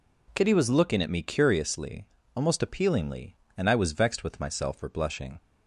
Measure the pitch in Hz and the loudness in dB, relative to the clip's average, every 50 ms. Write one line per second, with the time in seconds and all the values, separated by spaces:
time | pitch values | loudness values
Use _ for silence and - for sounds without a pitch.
0 | _ _ _ _ _ - - - 196 214 214 180 131 113 127 151 175 - - 98 | _ _ _ _ _ -12 -2 0 2 4 6 4 4 4 4 4 4 4 2 0
1 | 85 - 87 87 80 - - - 147 139 101 80 73 - - - 73 65 - - | 0 0 -2 -4 -4 -2 2 2 4 4 4 2 0 -2 -6 -8 -8 -10 -10 -14
2 | - _ _ _ _ _ _ 120 143 165 160 - 156 - - - 190 196 160 104 | -16 _ _ _ _ _ _ -2 0 0 0 0 -2 -6 -2 -2 0 2 2 0
3 | 78 71 67 64 64 - _ _ _ _ _ - 92 101 123 117 95 80 76 - | 0 -2 -6 -8 -12 -14 _ _ _ _ _ -2 2 2 4 4 2 0 2 0
4 | 110 120 - - - 80 - - 73 71 - - 73 67 71 _ - 67 - 82 | 0 0 0 -6 -8 -10 -6 -6 -8 -6 -4 -4 -4 -6 -6 _ -10 -8 -4 -4
5 | 78 76 - - 67 65 71 82 _ _ _ _ _ | -4 -4 -4 -8 -12 -12 -14 -18 _ _ _ _ _